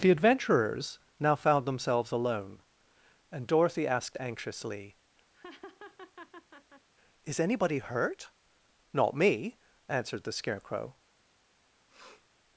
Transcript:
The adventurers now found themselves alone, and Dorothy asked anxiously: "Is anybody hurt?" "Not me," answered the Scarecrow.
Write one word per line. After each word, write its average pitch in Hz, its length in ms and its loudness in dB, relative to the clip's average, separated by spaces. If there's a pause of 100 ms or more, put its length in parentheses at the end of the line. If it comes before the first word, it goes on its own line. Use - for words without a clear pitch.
The 185 100 8
adventurers 147 840 2 (220)
now 147 160 4
found 143 320 2
themselves 123 440 0
alone, 110 460 -2 (760)
and 135 140 -10
Dorothy 165 400 2
asked 127 320 -2
anxiously: 107 800 -8 (2250)
"Is 147 140 -6
anybody 170 400 0
hurt?" 127 480 -4 (680)
"Not 127 240 2
me," 175 400 0 (320)
answered 127 340 -4
the 117 80 -6
Scarecrow. 110 600 -8 (1600)